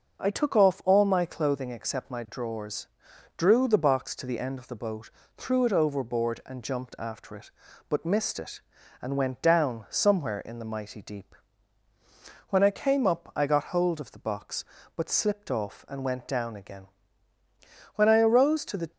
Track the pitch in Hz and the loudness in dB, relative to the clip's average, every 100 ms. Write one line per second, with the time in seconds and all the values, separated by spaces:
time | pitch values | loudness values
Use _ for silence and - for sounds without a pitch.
0 | _ _ 202 - 294 220 196 - - 202 | _ _ -4 -2 0 6 4 4 4 4
1 | 202 185 175 - 147 139 127 120 - 135 | 4 2 -2 -2 0 0 -4 -8 -6 -6
2 | - 123 117 - 117 110 107 - - _ | -6 -10 -8 -8 -6 -6 -8 -10 -14 _
3 | _ - - - 175 240 254 208 147 131 | _ -20 -20 0 4 4 4 4 4 2
4 | - - 127 123 131 131 120 113 117 110 | -2 -10 -6 -4 -4 -6 -10 -8 -6 -6
5 | - _ _ _ - 254 247 190 156 139 | -12 _ _ _ -2 0 2 2 2 0
6 | 123 120 117 113 - 127 120 127 127 - | -2 0 0 -4 -8 -10 -6 -6 -6 -8
7 | 113 110 - 104 - _ - - _ 147 | -8 -8 -14 -16 -16 _ -20 -20 _ -4
8 | 165 208 - - 78 - _ _ - - | 0 -2 -2 -8 -10 -14 _ _ -20 -12
9 | 131 139 131 127 165 170 143 117 - - | -4 -2 -2 2 4 4 2 -4 -8 0
10 | 202 196 139 104 - 117 110 110 104 107 | 2 2 -2 -4 -6 -8 -6 -6 -8 -14
11 | - 104 - - _ _ _ _ _ _ | -12 -12 -12 -20 _ _ _ _ _ _
12 | _ _ - - _ 190 202 196 277 277 | _ _ -20 -20 _ 4 4 2 0 2
13 | 226 170 - - 143 147 - 180 180 156 | 2 0 -4 -2 2 2 2 0 0 -2
14 | 135 - 113 104 - - - - - - | -8 -8 -6 -6 -6 -12 -12 -20 -14 -8
15 | 165 - 208 208 - 120 104 - - 139 | -4 -2 -2 -4 -4 -2 -2 -8 -12 -6
16 | 131 127 - 131 117 107 95 98 95 _ | -4 -4 -4 -4 -4 -8 -12 -16 -16 _
17 | _ _ _ _ _ _ _ - - - | _ _ _ _ _ _ _ -20 -16 2
18 | 214 220 226 233 285 311 - 180 165 | 4 6 6 6 4 2 -4 -6 -6